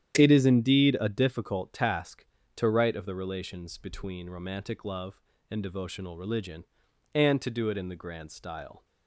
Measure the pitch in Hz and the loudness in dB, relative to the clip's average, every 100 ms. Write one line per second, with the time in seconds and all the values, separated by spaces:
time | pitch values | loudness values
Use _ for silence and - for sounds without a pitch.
0 | _ - 143 147 131 123 120 139 143 123 | _ 6 8 8 8 6 6 6 4 4
1 | 107 101 131 - - 95 - - 117 87 | -2 0 0 0 -6 -6 -6 -2 0 0
2 | - - _ _ _ - 117 110 117 101 | -6 -20 _ _ _ -2 2 4 2 0
3 | 98 92 92 95 90 92 85 - 80 - | -8 -6 -6 -6 -8 -10 -12 -12 -12 -10
4 | 98 90 87 90 90 98 98 113 101 92 | -10 -10 -10 -10 -8 -8 -8 -8 -6 -8
5 | 92 - _ _ _ 107 98 95 92 - | -8 -14 _ _ _ -6 -6 -6 -8 -8
6 | 90 85 95 113 90 80 - _ _ _ | -12 -10 -6 -6 -6 -14 -18 _ _ _
7 | _ 151 147 143 127 117 110 101 92 87 | _ 2 4 2 -2 -2 -2 -2 -6 -8
8 | 87 82 80 - 90 78 71 - _ _ | -10 -12 -14 -14 -12 -10 -12 -18 _ _